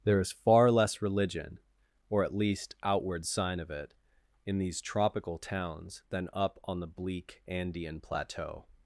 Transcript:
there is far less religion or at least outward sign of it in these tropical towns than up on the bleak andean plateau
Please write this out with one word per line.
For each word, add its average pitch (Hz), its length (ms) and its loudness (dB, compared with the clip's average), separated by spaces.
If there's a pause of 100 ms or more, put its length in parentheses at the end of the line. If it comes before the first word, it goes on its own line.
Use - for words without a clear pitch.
there 101 160 6
is 95 120 0
far 117 400 8
less 110 300 4
religion 92 580 -2 (500)
or 104 140 2
at 82 100 -2
least 101 500 -2
outward 92 420 -2
sign 92 340 -2
of 80 100 -10
it 73 240 -10 (520)
in 98 120 -2
these 92 240 -2
tropical 104 560 0
towns 87 720 -8
than 92 240 -4
up 98 300 -2
on 92 160 -6
the 85 80 -6
bleak 90 600 -8
andean 87 520 -6
plateau 76 680 -8 (200)